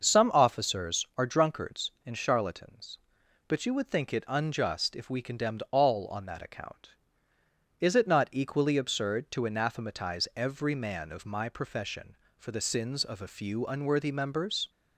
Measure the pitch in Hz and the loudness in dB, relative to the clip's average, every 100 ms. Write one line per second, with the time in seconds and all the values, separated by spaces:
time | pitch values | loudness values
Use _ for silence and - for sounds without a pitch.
0 | - 208 233 156 123 - - 98 87 - | 6 6 6 8 6 4 -4 -2 -2 -4
1 | - - 127 156 156 - 92 - - _ | -4 -2 0 4 2 2 -10 -6 -8 _
2 | - 113 - 123 98 - - - - - | -10 -4 2 2 2 -6 -18 -20 -20 -20
3 | _ _ _ _ _ 156 240 262 254 175 | _ _ _ _ _ -2 0 -2 0 -2
4 | 135 117 - 139 156 147 117 80 - - | 0 -4 0 0 0 0 0 0 -4 -4
5 | - 131 - 120 113 110 - 135 143 107 | -6 -6 -4 -4 -4 -4 0 4 4 4
6 | 92 101 95 82 - - - - - _ | -4 -8 -8 -10 -12 -12 -14 -16 -20 _
7 | _ _ _ _ _ _ _ _ 175 240 | _ _ _ _ _ _ _ _ 4 4
8 | 196 156 127 135 139 147 143 143 127 - | 6 6 4 0 0 2 4 2 0 -2
9 | 104 107 143 - 117 107 113 - 110 - | 0 -2 -4 -4 -2 0 -2 -2 -8 -6
10 | 92 87 - - 127 139 147 143 110 87 | -6 -4 -4 -2 -4 -2 -2 -2 -4 -6
11 | 78 78 104 104 117 - 143 113 101 - | -8 -10 -6 -4 -6 -6 -6 -4 -6 -10
12 | - - _ _ - 110 - 123 117 143 | -14 -20 _ _ -8 -4 -2 -2 -2 -4
13 | - 120 95 - 101 110 123 139 143 147 | -4 -6 -10 -8 -4 -2 -2 -2 0 0
14 | 147 139 139 151 190 - - _ _ | 0 -2 -2 -2 -2 -2 -4 _ _